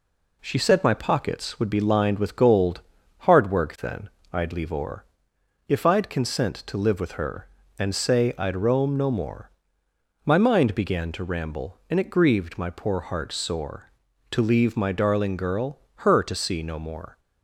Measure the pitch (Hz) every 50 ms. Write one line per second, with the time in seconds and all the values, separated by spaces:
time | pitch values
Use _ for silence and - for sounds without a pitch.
0 | _ _ _ _ _ _ _ _ - - - 131 - - 196 180 - 127 107 -
1 | - - 170 143 - - - - - - - - 117 98 104 104 104 104 107 107
2 | 104 104 101 98 104 98 - - 127 123 110 98 92 87 87 - _ _ _ _
3 | _ _ _ _ - - 180 151 104 92 98 90 80 78 - - - 62 - -
4 | 104 - _ _ _ _ - 90 85 85 87 87 80 80 82 73 71 - - -
5 | _ _ _ _ _ _ _ _ _ _ _ _ _ - 139 - - 165 180 214
6 | 196 - - 143 123 - - - 127 95 71 - - - - 101 101 110 101 90
7 | 92 - - - 80 67 50 - - _ _ _ _ _ _ - 98 98 95 -
8 | - - 127 120 120 120 - - 95 95 90 92 98 117 127 135 139 143 139 135
9 | 139 139 127 98 78 - 50 - - _ _ _ _ _ _ _ _ _ _ _
10 | _ _ _ _ _ - 151 175 214 254 240 190 139 110 95 - 98 - 95 85
11 | 82 82 80 - 92 85 90 85 80 78 76 78 65 - - _ _ _ 160 185
12 | 190 - - 175 175 151 117 101 87 82 - - 90 87 - - - 107 95 90
13 | 85 - - 82 71 - - - - - 87 80 76 69 - - - _ _ _
14 | _ _ _ _ _ _ - - 113 107 120 117 120 113 - 113 101 98 92 95
15 | 104 104 104 104 101 98 95 87 92 90 92 104 123 139 143 _ _ _ _ -
16 | - - 185 117 - - 95 - - - 98 82 80 80 80 80 80 80 80 78
17 | 82 - - _ _ _ _ _